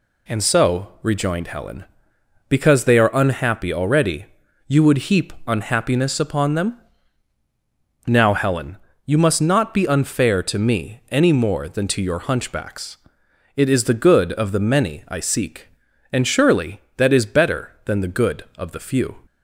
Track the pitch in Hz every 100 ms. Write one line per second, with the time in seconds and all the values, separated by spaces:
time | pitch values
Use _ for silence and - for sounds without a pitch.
0 | _ _ - 113 - 175 113 87 95 _
1 | 113 104 98 87 87 76 50 60 - _
2 | _ _ _ _ _ 135 - 139 123 120
3 | 113 135 135 123 123 113 87 80 95 147
4 | 110 73 - _ _ _ _ 143 156 143
5 | - 196 - - - 107 107 120 - 127
6 | 135 - 147 151 143 156 202 240 _ _
7 | _ _ _ _ _ _ _ _ _ _
8 | - 120 110 101 101 85 71 90 _ _
9 | - 151 165 156 156 196 220 202 170 143
10 | 135 - 123 95 - 101 110 107 69 107
11 | _ 131 175 139 113 80 73 - 101 -
12 | 92 85 - 127 - - - - - -
13 | _ _ _ _ _ - 139 135 117 113
14 | - 147 87 - 104 101 107 143 98 73
15 | - 90 - - 90 - - _ _ _
16 | _ 127 127 - 277 113 82 101 _ -
17 | 131 135 107 147 165 76 - _ - 104
18 | 92 90 110 76 - - 85 80 - 131
19 | 95 - _ _